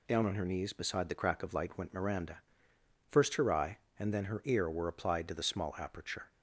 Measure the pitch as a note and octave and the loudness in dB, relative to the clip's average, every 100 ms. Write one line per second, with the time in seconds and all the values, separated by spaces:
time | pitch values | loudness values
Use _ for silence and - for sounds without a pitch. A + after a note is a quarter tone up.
0 | - A#2 G#2+ F#2 F2+ F#2 G2 - G#2+ F#2+ | 2 2 4 0 0 0 -2 -4 -2 -2
1 | E2+ - F2+ E2+ F#2 F2 E2+ - E2+ F#2 | -2 0 0 0 -2 -2 -4 -6 -6 -2
2 | G2 G2 D#2 D#2+ _ _ _ _ _ _ | -2 -2 -4 -10 _ _ _ _ _ _
3 | _ D3 C3+ - B2 D#2+ D2+ A2 _ - | _ 4 6 2 4 4 2 -4 _ -4
4 | G#2 G#2 G2 G#2+ C#3 A#2 E2 D#2+ E2+ - | -2 0 -2 -4 2 2 2 0 -2 -2
5 | F#2+ E2+ E2 D#2+ - G2 D#2 - D#2 - | 0 0 -2 -4 -2 -2 -4 -4 -10 -10
6 | - - - _ | -10 -10 -12 _